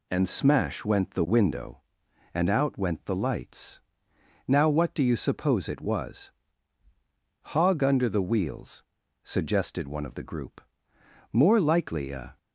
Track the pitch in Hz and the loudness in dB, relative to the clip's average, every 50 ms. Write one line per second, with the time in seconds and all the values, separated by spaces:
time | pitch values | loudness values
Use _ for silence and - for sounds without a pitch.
0 | _ _ 90 92 95 92 - - - 135 147 127 87 71 - - - 104 107 101 | _ _ 0 0 0 0 0 2 4 4 4 4 2 0 -4 -6 -2 0 0 0
1 | 95 - _ 98 82 85 104 120 104 80 65 62 57 55 57 _ _ _ _ _ | 0 0 _ -2 0 2 4 4 4 2 0 -4 -10 -12 -14 _ _ _ _ _
2 | _ _ _ _ _ _ _ 85 87 92 101 123 147 139 - - 98 90 85 - | _ _ _ _ _ _ _ -2 0 2 2 0 0 -2 -2 -2 -2 -2 -2 -4
3 | _ - 95 92 110 135 117 76 62 _ - - - - - - _ _ _ _ | _ -4 -4 -2 -2 -2 -2 -4 -6 _ -16 -16 -16 -16 -18 -20 _ _ _ _
4 | _ _ _ _ _ _ _ _ _ - 131 143 151 156 143 156 170 165 _ - | _ _ _ _ _ _ _ _ _ 2 2 4 4 4 4 2 2 2 _ 0
5 | 135 123 120 113 - - 120 - - 151 127 98 85 - 73 - 76 104 110 92 | 2 2 2 2 0 -2 -4 0 0 0 0 2 0 -4 -6 -6 -4 -4 -2 -2
6 | 65 58 - - - - _ _ _ _ _ _ _ _ _ _ _ - _ _ | -4 -8 -12 -16 -20 -20 _ _ _ _ _ _ _ _ _ _ _ -20 _ _
7 | _ _ _ _ _ _ _ _ _ - - 151 175 190 185 139 135 135 139 127 | _ _ _ _ _ _ _ _ _ -4 0 2 2 2 2 2 2 2 2 2
8 | 127 113 95 104 95 90 113 110 90 71 58 52 53 - - - _ _ _ _ | 2 2 2 0 0 2 0 0 0 -2 -4 -10 -12 -16 -20 -20 _ _ _ _
9 | _ _ _ _ _ - - 101 80 73 104 98 92 - - 90 76 69 71 76 | _ _ _ _ _ -2 -2 -2 0 2 0 0 0 -2 -6 -6 -6 -6 -6 -6
10 | 73 65 64 78 69 - - 78 69 62 _ - _ _ _ _ _ _ _ _ | -8 -8 -8 -10 -10 -8 -8 -8 -8 -10 _ -20 _ _ _ _ _ _ _ _
11 | _ - - - _ _ - 113 139 190 226 226 165 143 165 175 - - 85 78 | _ -20 -20 -20 _ _ 2 2 4 4 4 2 2 2 2 0 0 -2 -6 -4
12 | 69 67 69 65 60 62 - _ _ _ | -4 -6 -8 -10 -10 -14 -16 _ _ _